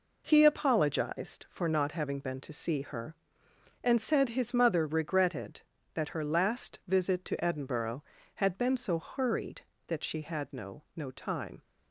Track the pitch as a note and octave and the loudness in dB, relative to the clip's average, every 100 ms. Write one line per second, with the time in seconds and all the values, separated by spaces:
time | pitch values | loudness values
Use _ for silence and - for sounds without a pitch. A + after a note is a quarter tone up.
0 | _ _ - D4+ D4+ D4+ C#4+ A3+ D3 C#3+ | _ _ 4 8 8 6 2 4 4 2
1 | B2 - - - - - E3 D#3 C#3+ D3+ | -2 -4 -8 -10 -20 -4 0 2 0 -2
2 | C#3+ C#3+ C3+ C3 - D3+ - D3 C3+ B2 | -2 -2 -4 -6 -8 -6 -2 -2 -2 -6
3 | A#2+ - _ _ _ _ - _ B3 A#3+ | -8 -12 _ _ _ _ -20 _ 2 2
4 | - C#4+ C4 A#3 A#3 A#3+ A#3+ F3 D#3 D#3+ | 4 2 2 0 0 2 4 4 0 0
5 | D#3 F#3 F3+ D3 G#2+ - _ _ _ - | 2 2 2 0 -8 -12 _ _ _ -6
6 | D3+ E3 D3+ D#3+ F#3+ A#3+ - - - F#3+ | -4 -4 0 2 0 -2 -10 -14 0 0
7 | F3+ F3+ - - F3 D#3 C3 B2 A2+ C3 | 2 -2 -2 -2 0 -2 -2 0 0 -4
8 | _ - - - G3 F#3 B3 C4 - E3 | _ -20 -20 0 0 2 0 0 0 -2
9 | - - B3+ D#3+ - - _ _ - D#3 | -2 -4 0 0 -4 -10 _ _ -6 -4
10 | - D#3+ D3+ D#3+ C#3 C3 G2 B2+ _ - | -4 -6 -4 -4 -4 -6 -8 -10 _ -8
11 | C#3 - - E3 G2+ - _ _ _ | -8 -6 -6 -4 -4 -10 _ _ _